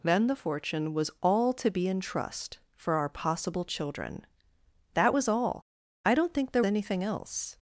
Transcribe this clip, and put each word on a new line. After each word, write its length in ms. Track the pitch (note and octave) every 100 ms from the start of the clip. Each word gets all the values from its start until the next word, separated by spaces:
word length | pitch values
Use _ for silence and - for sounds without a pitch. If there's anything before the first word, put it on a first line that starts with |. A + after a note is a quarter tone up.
Then 240 | E3 F#3 A#3
the 80 |
fortune 580 | C4+ E3 D3 - D#3 D#3
was 180 | D#3 D#3 _
all 320 | F3+ G#3 A#3+
to 160 | B3+ A#3
be 180 | F#3 F#3
in 120 | F#3+
trust 600 | F#3 D3+ - - - - _
for 200 | _ -
our 140 | D#3+ D3
possible 560 | - D#3+ E3 - F3
children. 600 | F3 - D3 - B1+ - - _ _ _ _ _ _
That 200 | - G3+
was 160 | C#4 A#3
all. 360 | A3 A#3+ - _ _ _ _
I 100 | F#3+
don't 180 | B3+ E4+
think 180 | C#4+ C4
there 120 | B3
anything 380 | G3+ G#3 G3+ F#3
else." 540 | G3 F#3+ - - - - _